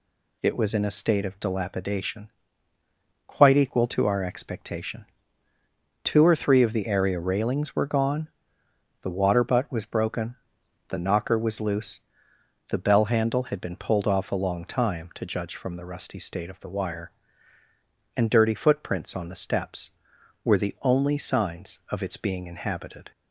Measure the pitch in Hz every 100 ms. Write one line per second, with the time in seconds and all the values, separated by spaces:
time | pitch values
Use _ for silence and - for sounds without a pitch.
0 | _ _ _ _ 98 - 104 107 104 -
1 | - 104 98 - 101 92 90 - 98 101
2 | - - 107 _ _ _ _ _ _ _
3 | _ _ - - 139 139 139 123 117 -
4 | 117 98 90 - - 98 - 87 - 117
5 | 104 _ _ _ _ _ _ _ _ _
6 | - 151 165 160 - 135 117 113 107 98
7 | 95 90 90 98 113 139 147 - 143 139
8 | 135 147 156 _ _ _ _ _ _ _
9 | 95 90 98 113 120 123 131 120 - 113
10 | 110 - 113 123 _ _ _ _ _ 87
11 | 90 104 - 113 113 - 107 101 - -
12 | _ _ _ _ _ _ _ 95 104 104
13 | 107 117 113 127 - 98 90 87 - 107
14 | 104 98 - 95 95 87 85 - 117 85
15 | 82 - 92 95 85 - 92 87 87 87
16 | - 98 - 92 87 92 90 98 92 85
17 | 85 _ _ _ _ _ _ _ _ _
18 | _ - 113 117 110 107 151 151 - 92
19 | - 95 85 87 - 107 - - - _
20 | _ _ _ _ - 98 101 - 131 131
21 | 143 143 - 123 92 85 - - - 95
22 | 98 - 101 92 90 87 107 90 82 -
23 | - _ _